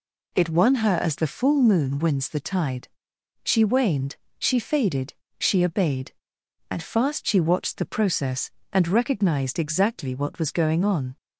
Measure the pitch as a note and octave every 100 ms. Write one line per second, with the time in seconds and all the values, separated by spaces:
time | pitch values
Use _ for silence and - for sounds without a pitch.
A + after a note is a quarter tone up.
0 | _ _ _ - E3+ D#3+ A3+ C4 G#3+ F3
1 | D#3+ - D3+ - C4+ D4 A#3+ F#3 C3+ C#3
2 | E3 C#3 - D3 - F#3 D3 B2+ - _
3 | _ _ _ _ - A3+ G#3+ B3+ A#3 C#3+
4 | C3+ - _ _ - B3+ - D4+ G#3+ C#3
5 | C3+ _ _ _ - F#3+ F3 G3+ E3+ C3
6 | B2+ _ _ _ _ _ _ F#3 - A3+
7 | C4+ D4+ - G3+ D#3+ F3+ - - E3+ -
8 | G#3 - C3+ B2+ - _ _ - E3+ G#3
9 | A#3+ A3+ F#3+ C#3+ C3+ - D3+ D#3 G#3 -
10 | C3 B2+ C#3+ - D#3 - D#3 D#3+ G3+ F3
11 | B2+ C3+ _